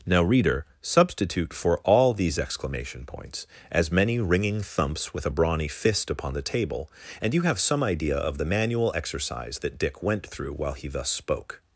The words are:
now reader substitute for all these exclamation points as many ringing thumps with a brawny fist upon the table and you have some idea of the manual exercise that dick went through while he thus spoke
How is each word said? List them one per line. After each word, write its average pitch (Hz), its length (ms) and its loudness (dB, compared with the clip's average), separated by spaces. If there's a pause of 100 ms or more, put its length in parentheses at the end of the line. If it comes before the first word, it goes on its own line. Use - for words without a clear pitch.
now 87 180 4
reader 85 420 2 (160)
substitute 98 720 2
for - 260 2
all 120 340 6
these 90 260 0
exclamation 64 640 -6
points - 400 -12 (260)
as 82 200 2
many 101 280 2
ringing 104 420 2
thumps 76 520 -2
with 87 140 -6
a - 20 0
brawny 80 400 2
fist - 420 0
upon 71 260 -4
the 73 60 -2
table 69 480 -4 (320)
and 113 140 0
you 175 60 4
have 156 180 0
some 143 240 2
idea 78 340 0
of 69 200 -2
the 76 80 -2
manual 110 480 0
exercise 62 680 -6
that 69 200 -6
dick - 240 -2
went 104 240 -2
through 69 260 -8
while 71 200 -4
he 71 140 -10
thus 67 220 -6
spoke - 520 -4 (160)